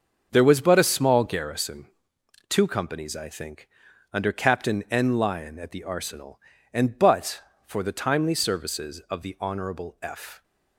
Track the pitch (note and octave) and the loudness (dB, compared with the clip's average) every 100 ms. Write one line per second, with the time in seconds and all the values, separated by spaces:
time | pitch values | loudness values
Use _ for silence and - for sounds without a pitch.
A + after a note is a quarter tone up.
0 | _ _ _ B2 C3 C#3+ F3 F3+ - - | _ _ _ 6 8 6 6 6 4 2
1 | C3+ B2 A#2 F2+ D2+ D2+ - C#2+ C#2 _ | 4 4 2 -4 -6 -6 -8 -10 -18 _
2 | _ _ _ _ _ - G3+ G#2+ E2+ D#2+ | _ _ _ _ _ 0 2 0 -4 -8
3 | D2+ D#2 D#2 - D#2 D2+ _ _ _ _ | -10 -10 -12 -12 -12 -14 _ _ _ _
4 | _ G2+ G2+ - C3+ B2 B2 G#2 - A#2 | _ -2 -2 2 2 2 0 -2 -2 0
5 | B2+ A#2+ G#2+ F2 D2+ E2 E2+ F#2 F#2 F2 | 2 2 0 -4 -10 -12 -12 -12 -8 -8
6 | - D2 C#2 - _ _ _ A2+ B2+ A2+ | -8 -12 -18 -20 _ _ _ -2 -2 4
7 | G3 F#2+ - - _ _ _ G#2 F#2+ - | 4 4 -4 -12 _ _ _ -4 -4 -4
8 | C3 D3 D#3+ D#3+ - F#2 - - D2+ E2 | 0 0 0 0 -2 -4 -6 -10 -10 -14
9 | _ F#2 F#2 - G2 G2 F#2+ F2+ E2+ _ | _ -8 -8 -8 -6 -4 -6 -8 -12 _
10 | E2 - - - _ _ _ | -12 -12 -16 -20 _ _ _